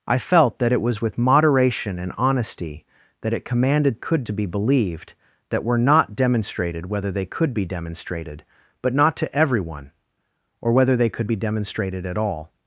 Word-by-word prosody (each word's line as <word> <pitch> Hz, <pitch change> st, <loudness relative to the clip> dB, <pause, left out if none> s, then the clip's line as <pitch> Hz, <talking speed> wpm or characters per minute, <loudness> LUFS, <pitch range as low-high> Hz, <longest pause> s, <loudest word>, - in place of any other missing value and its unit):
I 120 Hz, -, +2 dB
felt 155 Hz, -3 st, +3 dB
that 120 Hz, -1 st, +2 dB
it 125 Hz, -, +2 dB
was 115 Hz, -1 st, -2 dB
with 115 Hz, 0 st, -3 dB
moderation 130 Hz, -, +3 dB
and 90 Hz, 0 st, -6 dB
honesty 110 Hz, -, -2 dB, 0.4 s
that -, -, -2 dB
it -, -, -4 dB
commanded 130 Hz, +1 st, +1 dB
could 155 Hz, +3 st, -2 dB
to 105 Hz, -, -5 dB
be 105 Hz, 0 st, -2 dB
believed 100 Hz, -, -1 dB, 0.4 s
that -, -, -2 dB
were 120 Hz, +1 st, +1 dB
not 135 Hz, -2 st, +4 dB
demonstrated 95 Hz, -9 st, -1 dB
whether 100 Hz, 0 st, -3 dB
they 95 Hz, 0 st, -3 dB
could 160 Hz, -, -2 dB
be 105 Hz, -3 st, -2 dB
demonstrated, 85 Hz, -3 st, -8 dB, 0.4 s
but 130 Hz, 0 st, 0 dB
not 145 Hz, +3 st, +4 dB
to -, -, -4 dB
everyone, 90 Hz, -, 0 dB, 0.7 s
or 115 Hz, -, +1 dB
whether 130 Hz, +1 st, +5 dB
they 120 Hz, -1 st, +2 dB
could 115 Hz, -1 st, -5 dB
be 115 Hz, -, 0 dB
demonstrated 100 Hz, -3 st, -3 dB
at 90 Hz, -, -6 dB
all. 95 Hz, -7 st, -3 dB
110 Hz, 175 wpm, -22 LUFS, 95-130 Hz, 0.7 s, whether